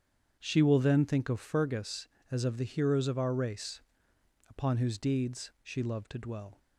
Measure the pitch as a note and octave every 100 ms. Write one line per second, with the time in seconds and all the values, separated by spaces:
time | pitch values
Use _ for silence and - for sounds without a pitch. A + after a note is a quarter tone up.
0 | _ _ _ _ - D#3+ D3 C#3+ C3+ C#3+
1 | C#3+ C#3+ B2+ A#2 - D#3 D3+ A#2+ G2+ -
2 | - _ _ B2+ B2 A#2 B2 - C#3+ C#3
3 | C3 B2+ B2+ B2+ B2 G#2 - - _ _
4 | _ _ _ _ _ - C#3 A#2+ B2 G#2+
5 | C3+ C3+ B2 B2 - _ - - A#2+ A2
6 | G#2 B2+ A#2 A2 G2+ - _